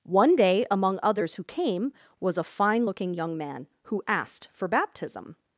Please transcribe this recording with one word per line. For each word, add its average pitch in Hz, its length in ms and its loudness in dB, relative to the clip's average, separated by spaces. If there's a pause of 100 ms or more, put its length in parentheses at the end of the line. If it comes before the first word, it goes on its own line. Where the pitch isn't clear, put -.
One 208 320 6
day 202 360 4
among 190 320 0
others 208 320 0
who 180 80 -10
came 254 500 -2 (260)
was 180 180 0
a 170 60 -2
fine 214 440 0
looking 190 300 -4
young 165 220 -4
man 143 300 -8 (180)
who 202 220 -4
asked - 460 -4
for 185 160 -6
baptism. 214 680 -4 (240)